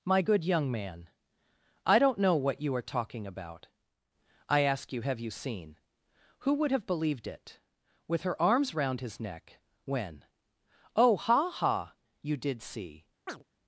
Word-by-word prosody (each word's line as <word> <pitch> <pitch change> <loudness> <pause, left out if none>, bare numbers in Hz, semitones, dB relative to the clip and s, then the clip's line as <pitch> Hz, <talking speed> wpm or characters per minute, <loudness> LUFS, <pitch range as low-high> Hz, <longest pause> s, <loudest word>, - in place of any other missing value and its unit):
"My 190 0 +4
good 205 -3 +2
young 165 -7 +1
man, 95 -7 -7 0.8
I - - +8
don't 270 -7 +4
know 185 -3 +5
what 140 0 -1
you 140 -4 -1
are 125 - -3
talking 115 -3 -5
about. 90 -4 -11 0.8
I 145 - +5
ask 140 -1 0
you 120 -2 -4
have 135 -2 -2
you 115 -1 -6
seen? 95 - -8 0.6
Who 280 +2 +2
would 295 0 +1
have 265 -6 0
believed 155 -8 -2
it? - - -12 0.5
with 165 0 -1
her 180 -2 -3
arms 245 - +3
round 135 -4 0
his 120 -4 -9
neck. 90 -7 -10 0.3
When! 105 - -5 0.7
Oh! 235 -1 +7
Ha! 240 - +3
Ha! - - -1 0.3
You 150 0 -2
did 130 -4 -4
see! 85 -9 -11
140 Hz, 160 wpm, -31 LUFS, 110-185 Hz, 0.8 s, I